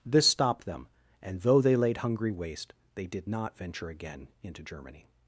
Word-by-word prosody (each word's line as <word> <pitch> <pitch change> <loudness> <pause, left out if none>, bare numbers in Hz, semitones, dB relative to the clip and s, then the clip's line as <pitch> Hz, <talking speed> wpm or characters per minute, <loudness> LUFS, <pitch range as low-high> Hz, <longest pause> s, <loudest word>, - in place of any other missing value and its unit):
This 150 0 +6
stopped 140 -6 +3
them, - - -11 0.3
and 95 -1 -10
though 130 +6 +6
they 130 -1 +5
laid 120 -1 +1
Hungary 115 -2 -3
waste, 85 -6 -10 0.2
they 100 -1 -8
did 95 +2 -10
not 110 +1 -6
venture 85 -2 -10
again 75 -4 -14
into - - -15
Germany. - - -17
105 Hz, 180 wpm, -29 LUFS, 85-120 Hz, 0.3 s, This